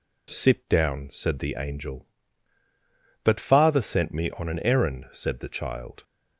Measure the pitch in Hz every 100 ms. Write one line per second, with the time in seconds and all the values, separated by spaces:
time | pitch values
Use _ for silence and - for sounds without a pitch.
0 | _ _ - - 131 - _ 85 78 69
1 | 69 - 85 71 73 60 71 71 73 65
2 | _ _ _ _ _ _ _ _ _ _
3 | _ _ - 107 - 139 156 143 - 95
4 | 82 78 85 - 82 82 113 131 80 65
5 | 65 - 73 65 - - 67 58 58 -
6 | _ _ _